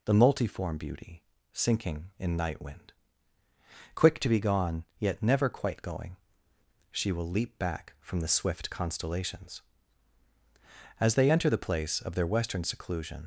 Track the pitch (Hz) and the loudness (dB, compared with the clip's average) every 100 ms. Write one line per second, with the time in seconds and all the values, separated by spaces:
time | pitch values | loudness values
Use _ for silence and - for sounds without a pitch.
0 | - 104 127 135 110 - 90 78 76 73 | 4 8 8 6 -2 -2 -4 -4 -6 -10
1 | - 85 _ _ _ - - 113 87 76 | -12 -20 _ _ _ -4 0 0 0 -6
2 | 90 _ 90 85 82 76 71 - - _ | -10 _ -2 0 -2 -4 -10 -12 -20 _
3 | _ _ _ _ _ _ _ - - - | _ _ _ _ _ _ _ -20 -16 4
4 | 160 - 120 113 104 98 87 80 - _ | 4 6 0 2 2 0 0 -2 -8 _
5 | 104 - 110 135 139 - 101 82 90 80 | -2 0 2 2 0 -2 -6 -6 -8 -8
6 | 82 90 _ _ _ _ _ _ _ - | -10 -14 _ _ _ _ _ _ _ -4
7 | 104 85 85 92 117 _ 90 78 - _ | -2 -2 0 -2 -2 _ -4 -4 -10 _
8 | - 90 80 - 95 82 - - 87 - | -6 -4 0 0 0 -2 -8 -4 -4 -4
9 | 80 87 92 - 95 - _ _ _ _ | -4 -4 -6 -10 -16 -18 _ _ _ _
10 | _ _ _ _ _ _ - - - - | _ _ _ _ _ _ -20 -20 -20 0
11 | 113 110 131 165 156 117 - 82 78 - | 2 4 4 4 2 0 0 -2 -2 -4
12 | 87 87 85 110 113 95 85 - - 85 | -4 0 2 0 0 -4 -6 -8 -4 -4
13 | 80 69 | -4 -8